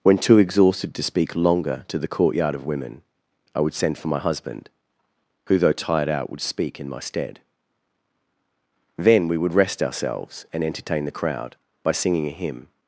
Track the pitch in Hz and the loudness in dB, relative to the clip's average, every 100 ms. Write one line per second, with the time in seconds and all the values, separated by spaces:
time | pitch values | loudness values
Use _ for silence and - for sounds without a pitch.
0 | 95 98 - 110 92 101 95 95 87 - | 6 4 8 6 6 4 4 4 -8 -6
1 | - 92 80 85 85 87 78 65 - 82 | -4 -2 -2 0 2 2 -2 -6 -6 -6
2 | 73 - 87 85 76 71 69 73 62 60 | -6 0 0 2 -2 -4 -6 -6 -8 -14
3 | _ _ _ _ _ - 78 - 82 76 | _ _ _ _ _ -2 -2 0 -2 -2
4 | 80 73 85 78 - 53 - _ _ _ | -4 -2 -2 -4 -8 -14 -16 _ _ _
5 | _ _ _ _ - 95 82 78 - 80 | _ _ _ _ 0 4 4 2 -2 -2
6 | 73 73 62 - - - 78 - 69 64 | 0 -4 -6 -8 -8 -6 -6 -6 -10 -10
7 | - - 65 50 _ _ _ _ _ _ | -8 -8 -8 -12 _ _ _ _ _ _
8 | _ _ _ _ _ _ _ _ _ - | _ _ _ _ _ _ _ _ _ 0
9 | 92 110 82 82 85 90 95 - 67 - | 4 4 2 0 0 2 0 0 -4 -4
10 | 67 52 50 - - 82 80 - - 80 | -6 -6 -10 -16 -10 -6 -4 -6 -4 -4
11 | 73 - 82 62 60 - _ _ 80 78 | -4 -4 -6 -4 -10 -16 _ _ -4 0
12 | 95 85 73 76 85 62 64 _ | 0 0 -2 -6 -8 -8 -16 _